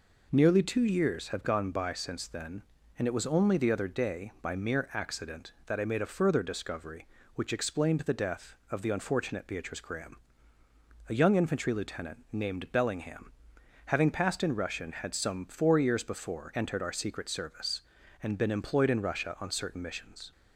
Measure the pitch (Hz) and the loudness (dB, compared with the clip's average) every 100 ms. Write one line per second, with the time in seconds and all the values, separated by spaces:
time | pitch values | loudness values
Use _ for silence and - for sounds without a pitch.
0 | _ _ _ 135 160 185 185 247 233 180 | _ _ _ 6 8 8 4 2 2 2
1 | 147 87 - 98 - 107 98 92 90 87 | 2 0 -6 -4 0 0 0 -2 -2 -4
2 | - 87 - 85 80 98 - _ - - | -6 -8 -8 -10 -10 -12 -14 _ -20 -2
3 | 120 117 117 160 202 185 120 107 98 107 | 0 0 2 4 6 6 4 2 0 -2
4 | 120 87 101 - 85 95 107 135 - 113 | -2 -4 -10 -8 -4 -2 0 0 0 -6
5 | - - 80 80 - _ - 104 107 110 | -6 -8 -8 -12 -14 _ -6 -2 0 0
6 | 104 - 190 147 87 82 - 82 80 82 | -2 2 4 4 0 -6 -6 -8 -10 -14
7 | - - - - 117 113 - - 156 160 | -16 -20 -12 -6 -2 -2 -2 0 2 2
8 | 151 117 98 85 - - _ 104 110 101 | 0 0 -2 -4 -10 -20 _ -4 -2 -2
9 | - 131 - 101 - 92 - - - 82 | 0 -2 0 -8 -6 -8 -8 -12 -8 -10
10 | - - _ _ - _ _ _ _ - | -10 -18 _ _ -20 _ _ _ _ -20
11 | - 113 170 196 165 135 - 107 98 - | -6 4 6 6 4 2 0 -2 -4 -6
12 | 82 - - 107 104 92 85 123 123 92 | -10 -12 -8 -4 -2 -4 -2 0 0 -2
13 | 82 - - - - - - - - 135 | -10 -16 -18 -20 -20 -20 -20 -20 -2 4
14 | 156 - 185 - 175 107 92 - 82 - | 4 4 0 2 -2 0 -2 -4 -8 -8
15 | 95 - 110 92 90 - 160 160 131 117 | -6 -4 -4 -4 -8 0 4 6 4 2
16 | - 98 - 82 - 120 107 98 90 - | -2 -8 -6 -8 -4 -4 -2 -2 -4 -4
17 | 107 - - - 80 - - - _ _ | -4 -6 -8 -6 -8 -8 -6 -6 _ _
18 | - - 110 101 110 104 - 143 135 117 | -20 -8 -6 0 0 0 0 4 4 4
19 | 98 82 - - 95 - 98 90 85 - | 0 -4 -6 -8 -6 -6 -6 -8 -8 -10
20 | - - - _ _ | -14 -18 -18 _ _